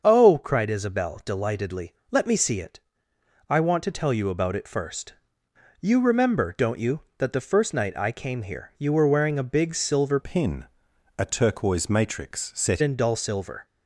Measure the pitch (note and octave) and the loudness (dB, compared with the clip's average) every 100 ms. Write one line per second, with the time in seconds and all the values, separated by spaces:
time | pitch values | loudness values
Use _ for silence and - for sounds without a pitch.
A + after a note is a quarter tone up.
0 | G#3 A#3 A3+ D#3 - B2+ G#2+ G#2 G2+ F#2+ | 6 8 8 6 0 -2 0 -2 -4 -4
1 | F2 G2+ - G2 G2+ G#2 G2 F#2 E2+ _ | -4 -8 -8 -4 -4 -4 -4 -6 -10 _
2 | _ B3+ A#3 A3 - G2+ E2 - _ _ | _ -2 0 0 0 -4 -6 -18 _ _
3 | _ _ _ _ _ D3+ E3 E3+ F#3 - | _ _ _ _ _ 0 2 0 -2 -2
4 | D3+ A2+ G2 F2+ F#2 G2 - G#2 D#2+ - | 0 0 0 -2 -2 -2 -6 -8 -6 -12
5 | - _ _ _ _ _ _ _ F3+ B3 | -14 _ _ _ _ _ _ _ 0 4
6 | B3 A#3 B3+ F#3+ F2 - A#2 F#2 A#2 D#3 | 4 4 2 2 -2 0 -2 0 -2 -4
7 | _ _ C3 C3 - G3 A3+ C#3+ G2+ - | _ _ -2 -2 0 0 2 -2 -4 -2
8 | G#2 - C3 B2+ G2+ C2+ - _ C#3+ D#3 | -4 -4 -8 -8 -8 -10 -14 _ 0 2
9 | D3 D3 D3+ C#3+ B2+ D3+ E3 E3 - C#3+ | 4 4 2 -2 0 0 0 -4 -2 0
10 | C#3+ C#3 - F3+ B2+ C2+ - _ _ _ | 2 0 0 -2 -2 -4 -12 _ _ _
11 | _ - G2 - A2+ - G2+ F2 - G#2+ | _ -6 -4 2 0 2 -2 0 0 0
12 | A2 - - - - - - F#2 D3+ B2+ | 0 -4 -10 -10 -10 -6 -2 0 0 0
13 | A#2 A2+ - G2+ F#2 - - _ | -2 -2 -4 -6 -6 -14 -18 _